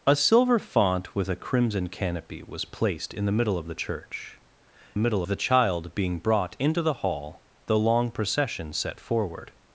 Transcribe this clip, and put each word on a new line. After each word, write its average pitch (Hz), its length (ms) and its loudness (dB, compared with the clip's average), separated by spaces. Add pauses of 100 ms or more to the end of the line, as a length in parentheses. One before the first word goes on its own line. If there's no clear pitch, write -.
A 143 80 6
silver 247 420 4
font 92 580 2
with 95 140 0
a 90 60 0
crimson 104 520 0
canopy 85 540 -4
was 80 240 -8
placed - 480 -4
in 104 120 -2
the 101 60 2
middle 107 260 2
of 82 100 -4
the 82 80 -6
church; - 680 -10 (560)
middle 107 260 2
the 92 160 0
child 92 580 0
being 90 240 -2
brought 101 400 0
into 156 220 0
the 156 140 0
hall, 76 480 -6 (240)
the 110 120 2
long 117 320 2
procession 104 600 -4
set - 260 -6
forward. 101 540 -4 (220)